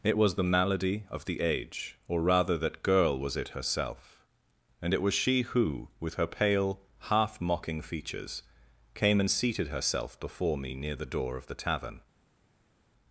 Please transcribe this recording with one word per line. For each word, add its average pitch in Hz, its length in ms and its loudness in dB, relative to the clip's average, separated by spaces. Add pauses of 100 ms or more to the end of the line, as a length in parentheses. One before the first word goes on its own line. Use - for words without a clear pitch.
It - 140 2
was 104 160 4
the 92 100 0
malady 92 680 2
of - 140 -8
the 90 160 -4
age, 73 640 -4
or 85 160 0
rather 90 340 4
that 76 240 -2
girl 87 380 4
was 69 180 -2
it 67 120 -4
herself; - 760 -6 (560)
and 87 140 2
it 71 60 0
was 98 120 2
she 127 300 0
who, 80 460 0 (100)
with 80 160 -4
her 85 100 2
pale, 98 540 2 (300)
half 107 300 2
mocking 85 440 -2
features, - 580 -8 (540)
came 104 240 4
and 98 100 2
seated 110 380 0
herself 67 520 -4
before 78 380 -2
me 65 160 -6
near 71 220 -6
the 67 100 -6
door 65 320 -4
of 65 80 -12
the - 100 -10
tavern. - 460 -6 (1080)